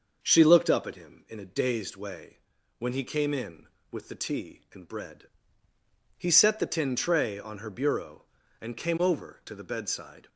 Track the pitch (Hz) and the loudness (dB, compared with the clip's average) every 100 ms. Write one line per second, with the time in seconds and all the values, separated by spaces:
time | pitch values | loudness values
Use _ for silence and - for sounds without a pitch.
0 | _ _ - 165 156 170 - 127 101 92 | _ _ 4 6 10 8 8 2 0 -12
1 | 80 - _ 110 95 110 127 117 98 98 | -18 -20 _ -12 -6 -2 0 0 -4 -8
2 | 101 87 76 _ _ _ _ _ 123 127 | -8 -8 -14 _ _ _ _ _ -4 -2
3 | 131 151 147 143 101 82 - _ _ 113 | -4 -2 0 -2 -6 -10 -20 _ _ -10
4 | - - - 143 87 - _ 95 85 110 | -8 -10 -4 -4 -6 -16 _ -18 -10 -10
5 | 87 78 - _ _ _ _ _ _ _ | -10 -14 -20 _ _ _ _ _ _ _
6 | _ _ 180 - 208 208 165 - 139 123 | _ _ 2 6 4 2 -2 -2 -2 -2
7 | - 165 120 101 107 107 110 95 143 120 | 0 2 0 -4 -10 -10 -10 -2 0 0
8 | 78 76 _ _ _ _ 113 117 170 165 | -6 -16 _ _ _ _ -10 -6 -2 0
9 | 180 143 82 - - 101 90 117 104 - | 2 0 -6 -16 -14 -12 -6 -6 -4 -6
10 | 73 80 - | -10 -18 -20